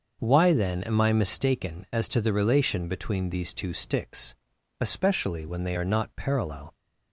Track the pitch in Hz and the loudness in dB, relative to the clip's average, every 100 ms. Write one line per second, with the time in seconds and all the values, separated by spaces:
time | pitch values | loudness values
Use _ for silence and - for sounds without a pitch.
0 | _ _ 113 143 180 143 95 90 98 110 | _ _ 4 4 6 4 2 -2 0 2
1 | 110 110 104 - 135 131 87 82 - 117 | 4 4 2 2 0 0 -4 -8 -6 -4
2 | 113 120 110 104 104 143 - 90 87 92 | 0 0 0 2 2 2 2 -2 -2 -4
3 | - 98 90 90 87 - 90 85 - 127 | -2 -2 0 -2 -4 -4 -4 -4 -2 -4
4 | - - - - _ _ _ _ 117 - | -4 -10 -10 -12 _ _ _ _ -2 2
5 | 190 190 101 82 78 87 90 90 90 110 | 0 0 -2 -4 -4 -4 -2 0 0 0
6 | - - - 139 90 71 73 _ _ _ | -2 -6 -2 -2 -2 -6 -14 _ _ _
7 | _ | _